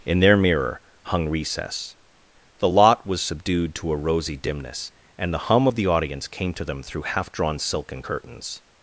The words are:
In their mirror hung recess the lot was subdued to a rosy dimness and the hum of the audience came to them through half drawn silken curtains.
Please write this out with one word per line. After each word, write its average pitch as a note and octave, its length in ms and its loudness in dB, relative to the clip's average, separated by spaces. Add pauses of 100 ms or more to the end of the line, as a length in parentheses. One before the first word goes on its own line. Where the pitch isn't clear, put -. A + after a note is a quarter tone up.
In F2+ 140 2
their G2 180 8
mirror D#2+ 440 2 (220)
hung E2+ 260 -2
recess - 640 -6 (640)
the G2 100 2
lot G2+ 400 6
was F#2 140 -2
subdued E2+ 540 -2
to E2 160 -4
a D2+ 60 0
rosy D#2+ 380 -2
dimness C#2 560 -8 (260)
and F2 160 -4
the D#2 40 -2
hum B2 300 4
of B2 100 4
the G#2+ 120 0
audience D#2 400 0
came F2+ 260 -6
to E2+ 120 -8
them C#2+ 180 -6
through D#2+ 200 -8
half - 300 -4
drawn D#2 260 -2
silken C#2 440 -6
curtains. - 600 -10 (200)